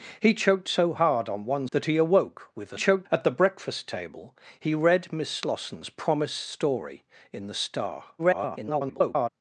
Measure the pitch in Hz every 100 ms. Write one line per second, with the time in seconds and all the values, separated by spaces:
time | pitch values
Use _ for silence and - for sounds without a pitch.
0 | - - 220 220 - 190 185 - 175 156
1 | 165 123 110 104 104 143 127 147 160 156
2 | 165 185 143 - - - 101 98 - 196
3 | 185 - - 127 190 190 - - - 95
4 | 85 76 107 _ - - 156 156 165 180
5 | 175 160 143 - 151 110 - 85 - -
6 | - 151 147 - - - 151 123 73 69
7 | _ - - - 101 95 - 139 101 71
8 | - - 170 175 131 - 110 147 135 -
9 | 131 139 117 _